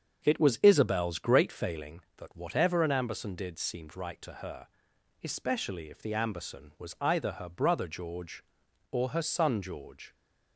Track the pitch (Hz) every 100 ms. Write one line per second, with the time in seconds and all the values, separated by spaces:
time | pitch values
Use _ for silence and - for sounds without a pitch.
0 | _ _ - 156 147 117 208 160 104 92
1 | 87 87 - 131 190 - 95 80 73 82
2 | _ - 80 87 87 127 175 175 156 135
3 | 120 104 107 90 92 82 - 87 78 92
4 | 90 85 - - 92 71 65 _ _ _
5 | _ _ - - - 247 - 90 78 73
6 | 110 107 113 90 - 69 73 _ 85 -
7 | 143 175 110 90 90 87 147 156 90 -
8 | 85 87 85 - _ _ _ _ _ 123
9 | 123 147 - - 156 110 92 78 67 65
10 | - _ _ _ _